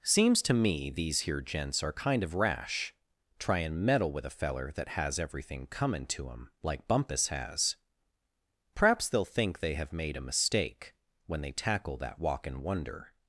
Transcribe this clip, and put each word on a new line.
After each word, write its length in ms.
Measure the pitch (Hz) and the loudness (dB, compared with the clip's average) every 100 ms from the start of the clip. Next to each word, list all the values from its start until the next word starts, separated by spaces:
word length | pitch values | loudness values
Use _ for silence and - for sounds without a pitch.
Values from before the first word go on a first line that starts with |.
Seems 380 | - - 226 240 | 4 6 6 6
to 100 | - | 4
me 360 | 120 110 78 69 | 4 6 2 -2
these 320 | 69 80 76 | -2 0 0
here 200 | - 71 | 0 -4
gents 420 | 67 78 71 - | -2 -4 -2 -2
are 100 | 76 | -2
kind 300 | - 139 131 | -2 0 0
of 120 | 87 | 0
rash 580 | 90 107 64 - - - _ _ _ _ _ | 2 2 0 -4 -6 -6 _ _ _ _ _
tryin' 420 | - 92 80 80 | 0 2 2 0
meddle 280 | 107 139 85 | 2 4 2
with 120 | 71 | -2
a 60 | 65 | -8
feller 420 | - 73 65 67 | -4 -4 -2 -4
that 160 | - - | -6 -6
has 280 | - 73 90 | -2 -2 -2
everything 480 | 82 69 - 67 | -4 -6 -8 -10
comin' 400 | 65 - 143 82 | -10 -2 -2 0
to 240 | 64 - 65 | -4 -6 -6
him 220 | 58 60 _ | -10 -14 _
like 260 | 82 73 - | -4 -4 2
Bumpus 400 | 120 139 67 - | 2 2 0 0
has. 480 | 71 64 - - - _ _ _ _ _ _ _ _ _ | -2 -4 -2 -2 -2 _ _ _ _ _ _ _ _ _
P'raps 340 | - 208 233 - | 4 4 4 2
they'll 160 | 113 | 0
think 360 | 92 - 104 85 | 0 0 0 0
they 140 | 85 | -2
have 180 | 71 76 | -2 -4
made 240 | 82 78 69 | -2 -4 -4
a 60 | |
mistake 720 | 64 - - 110 85 - - _ _ _ - | -4 0 2 2 0 -6 -20 _ _ _ -6
when 140 | 78 | -4
they 120 | 71 | -4
tackle 440 | - - 104 - 67 | -2 0 0 -2 -6
that 220 | 60 50 | -6 -2
walkin' 420 | 80 69 - 65 | -2 -2 -4 -6
wonder." 520 | 71 95 71 - - _ | -2 -2 -4 -10 -16 _